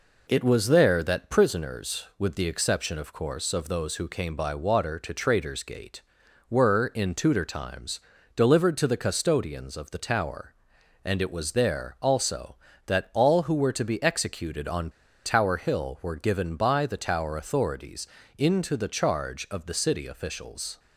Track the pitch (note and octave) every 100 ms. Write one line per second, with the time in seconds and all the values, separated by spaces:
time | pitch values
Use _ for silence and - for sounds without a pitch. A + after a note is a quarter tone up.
0 | _ _ - B2+ B2+ A#2+ G#2 E3 B2 F2
1 | D#2+ F2+ - - F#3+ F2+ C#2+ B1 - -
2 | - _ G2 D#2+ E2+ D#2+ - F#2 - D#2
3 | - - D#2 C#2+ - F2+ D#2 F2 D#2 -
4 | E2 - E2+ D#2 D2+ D2 F2+ A2+ D#2+ D#2+
5 | - E2 - A2 D2+ C2+ - - - -
6 | _ _ _ _ _ A#2+ A#2+ G2+ B2 A#2
7 | F#2+ E2+ D#3 A#2 D#2+ D#2+ B1+ - A#1+ -
8 | _ _ _ - A#2 D#3+ F3+ D3+ C#3 A#2+
9 | G#2+ - - D3 F2+ C#2 C2+ D#2 D2+ -
10 | - A#2 D2+ - - _ _ _ _ _
11 | - F#2+ F#2 E2 D#2+ B2 A#2 C#2 B1+ -
12 | C3+ C3+ - C2+ C2 - - - - F#2+
13 | - A2 C3 F3 E3 D#3 C#3 - A2+ A2+
14 | D#3+ - - - E2 D2+ D2 F2 E2 _
15 | _ _ - A2+ G2 F2+ - A2 C2+ -
16 | F2 D#2 A2 F#2+ E2+ D#2+ A#2 C#3+ D3 G2
17 | - E2+ D#2+ D#2 - C#3+ F#2+ C#2 C#2+ -
18 | - - - - D3 F#3+ E3 G#2+ G2+ -
19 | D#3+ D#2 C2+ - - G2 E2+ E2 - F#2+
20 | C2 - D#2 - - - - - _